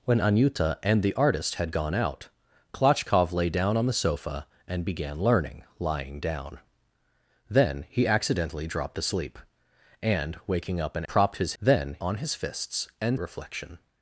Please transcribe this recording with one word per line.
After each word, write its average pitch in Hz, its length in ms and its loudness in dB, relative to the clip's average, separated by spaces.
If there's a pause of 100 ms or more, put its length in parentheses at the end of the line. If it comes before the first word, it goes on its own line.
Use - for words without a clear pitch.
When 120 140 4
Anyuta 104 640 4
and 104 220 4
the 98 100 2
artist 117 420 0
had 82 160 -2
gone 78 220 -2
out 92 360 -4 (440)
Klotchkov 104 580 4
lay 87 180 0
down 92 280 2
on 113 80 2
the 127 80 0
sofa 76 540 -2 (180)
and 90 200 -4
began 78 360 -6
learning, 92 420 2 (140)
lying 71 420 -4
down; 71 380 -6 (920)
then 98 380 2
he - 200 0
accidentally 82 580 0
dropped 76 320 -4
asleep, 80 400 -4 (640)
and 85 460 0
waking 90 320 -2
up 78 160 -4
an 82 120 -4
propped - 300 2
his 85 240 -2
then 80 400 2
on 95 160 -2
his 147 180 -6
fists - 540 -8 (120)
and 120 180 0
reflection. - 640 -10 (220)